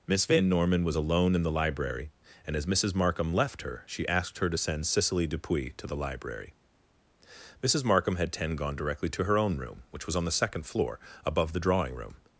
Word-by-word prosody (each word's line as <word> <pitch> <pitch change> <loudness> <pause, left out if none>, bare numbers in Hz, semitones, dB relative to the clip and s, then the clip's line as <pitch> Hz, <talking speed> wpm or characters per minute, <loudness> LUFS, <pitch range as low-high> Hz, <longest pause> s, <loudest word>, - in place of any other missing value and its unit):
Miss 95 0 +4
Van 95 -1 +5
Norman 90 0 +3
was 80 -1 0
alone 85 +4 +3
in 85 - +2
the 80 - 0
library, 75 -1 -2 0.4
and 75 - -4
as 75 +2 -3
Missus 95 +1 +2
Markham 85 -3 +1
left - - 0
her - - -9
she - - -5
asked 90 +1 0
her 95 - +1
to 85 - -2
send 80 -2 -1
Cicely 85 0 +3
Dupuy 70 -4 -3
to - - -10
the 75 - -5
library. 70 -3 -7 1.1
Missus 135 +2 +4
Markham 95 -3 +3
had 85 -1 -1
ten 80 -1 -3
gone 70 0 -4
directly - - -3
to 95 - -2
her 105 +2 +3
own 100 -8 +1
room, 65 -1 -11
which - - -11
was - - -2
on 85 -1 0
the 85 - -2
second - - 0
floor, - - -2 0.3
above 80 0 +1
the 90 - -3
drawing 90 -7 +1
room. - - -12
85 Hz, 215 wpm, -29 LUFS, 75-90 Hz, 1.1 s, Van